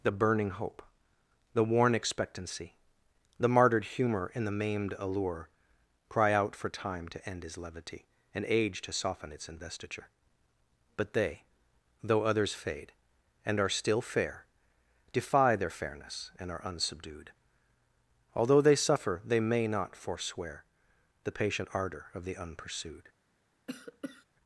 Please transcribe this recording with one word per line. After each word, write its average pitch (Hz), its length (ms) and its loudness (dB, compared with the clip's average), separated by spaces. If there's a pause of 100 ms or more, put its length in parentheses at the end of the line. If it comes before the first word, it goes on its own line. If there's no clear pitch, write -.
The 110 80 2
burning 107 380 2
hope, - 320 -8 (720)
the 117 100 4
worn 117 300 6
expectancy, - 800 -4 (680)
The 120 100 4
martyred 120 360 6
humor, 107 480 -2
and 117 140 -2
the 101 100 -2
maimed 104 400 -2
allure, 95 520 -4 (600)
Cry 107 240 4
out 104 220 2
for - 140 -6
time 90 400 -8
to - 200 -10
end 90 140 -10
his 80 120 -12
levity, 85 520 -14 (260)
And 104 140 -4
age 110 340 2
to - 100 -10
soften 85 400 -4
its 73 160 -14
investiture; - 600 -12 (880)
But - 160 -4
they, 95 300 0 (580)
though 107 220 4
others 107 320 2
fade - 380 -8 (520)
and 107 140 0
are 98 100 2
still 113 320 0
fair, - 440 -4 (680)
Defy 127 420 4
their 95 140 -2
fairness - 720 -10
and 90 100 -8
are 87 160 -8
unsubdued; 82 640 -8 (1040)
Although 127 280 6
they 147 160 8
suffer, 101 460 0
they 113 160 2
may 113 280 2
not 104 280 -2
forswear 85 680 -8 (640)
The 101 60 -2
patient 101 420 -2
ardor 95 420 -4
of 90 100 -10
the 90 120 -6
unpursued. 82 680 -12 (1400)